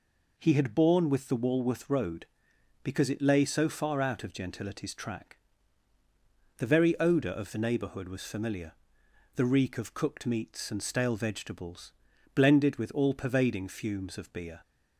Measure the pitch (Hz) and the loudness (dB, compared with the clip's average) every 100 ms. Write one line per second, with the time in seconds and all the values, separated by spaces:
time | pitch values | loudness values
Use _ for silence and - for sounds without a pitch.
0 | _ _ _ _ 165 143 131 127 160 180 | _ _ _ _ 2 4 2 4 6 6
1 | 160 135 - 120 123 131 123 117 - 139 | 4 0 0 -2 0 0 0 -2 -2 -2
2 | 92 85 - _ _ _ _ _ - 135 | -2 -6 -14 _ _ _ _ _ -6 0
3 | 131 139 139 143 139 - 156 - 151 143 | 0 2 4 4 2 0 -2 -2 -4 -2
4 | 135 113 98 - 92 - 101 - 98 - | -2 -4 -10 -8 -10 -8 -10 -8 -12 -10
5 | - 92 - - _ _ _ _ _ _ | -10 -10 -14 -20 _ _ _ _ _ _
6 | _ _ _ _ _ _ 120 156 170 170 | _ _ _ _ _ _ 2 4 4 4
7 | 165 170 90 98 98 107 117 120 95 98 | 2 2 0 -6 -6 -4 -2 -2 -4 -8
8 | 90 92 - 107 113 98 80 _ _ _ | -10 -10 -8 -6 -4 -6 -10 _ _ _
9 | _ _ _ - 123 135 127 - 107 - | _ _ _ -2 2 2 2 -4 -8 -4
10 | 147 - 123 113 - - - 104 - 127 | -4 -2 -2 -2 -4 -10 -8 -6 -4 -2
11 | 123 110 113 101 - 92 87 87 - _ | 0 0 -4 -4 -12 -10 -12 -12 -20 _
12 | _ _ _ - 139 147 143 - 110 147 | _ _ _ 4 8 8 6 0 -4 0
13 | 139 135 131 131 127 101 95 - 110 101 | 0 0 0 2 2 0 -6 -6 -4 -4
14 | 92 - 90 92 85 82 _ _ _ | -6 -10 -10 -10 -10 -14 _ _ _